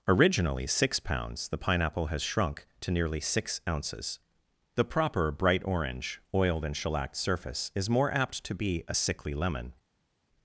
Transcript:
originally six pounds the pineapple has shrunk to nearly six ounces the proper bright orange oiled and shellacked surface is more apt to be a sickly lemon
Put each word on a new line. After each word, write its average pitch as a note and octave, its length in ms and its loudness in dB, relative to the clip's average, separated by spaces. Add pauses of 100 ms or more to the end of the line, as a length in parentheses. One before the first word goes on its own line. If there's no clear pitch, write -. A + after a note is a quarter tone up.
originally F#2 580 4
six - 340 0
pounds A#1 480 -4
the - 120 -4
pineapple E2+ 480 0
has D2+ 160 -2
shrunk E2 420 -2 (140)
to - 100 -6
nearly E2 300 0
six - 480 -4
ounces C#2+ 500 -4 (580)
the A#2+ 80 4
proper A#2 460 0
bright F2+ 340 4
orange D2+ 580 -2 (120)
oiled F2 320 2
and D2 100 -2
shellacked D2 400 -2
surface - 600 -4
is G2 140 -2
more C3 200 2
apt - 360 -4
to A2 80 -6
be F2+ 340 -2
a - 80 -4
sickly - 400 -2
lemon C#2+ 400 -2 (720)